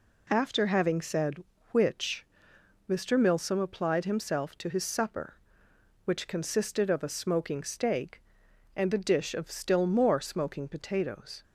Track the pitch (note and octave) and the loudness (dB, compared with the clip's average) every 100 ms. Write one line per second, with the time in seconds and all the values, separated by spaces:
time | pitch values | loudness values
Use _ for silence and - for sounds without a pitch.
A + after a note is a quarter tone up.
0 | _ _ - G#3+ C4+ - G#3 G3 E3+ E3 | _ _ 0 0 2 0 2 4 4 0
1 | - D#3+ D3+ C#3+ - _ _ A#3 F#3+ - | 0 0 0 -4 -16 _ _ 4 4 2
2 | - - _ _ - - _ _ - F#3 | -6 -6 _ _ -20 -20 _ _ -4 -4
3 | - B3+ G#3 E3+ - G3 F#3 - E3+ E3 | 2 4 6 4 0 -2 -2 -2 0 0
4 | F3 G#3+ - D3+ C#3 - E3+ F#3 - - | 0 -2 -2 -2 -4 -8 -4 -4 -2 -2
5 | A3 - - - _ _ _ _ _ _ | -2 -4 -10 -16 _ _ _ _ _ _
6 | - F3+ - F3 D#3+ G#3+ G#3 - G3 D#3+ | -4 -4 -2 -6 -2 -2 -2 -2 0 0
7 | D3 - - E3+ D#3+ C#3+ - - A#3+ D3 | -2 -4 0 -2 -2 -6 -6 -2 0 0
8 | C#3 - _ _ _ _ _ - F#3+ G#3 | -4 -14 _ _ _ _ _ -2 0 0
9 | F#3 F3 - - D#3+ - - F#3 F3+ G#3+ | 2 2 2 -8 -8 -10 0 2 4 4
10 | B3 C#3 - E3+ C#3+ - C#3 D#3 - G3 | 4 2 -2 -4 -4 -6 -10 -10 -4 -4
11 | D3+ G2+ - - _ | -4 -8 -14 -18 _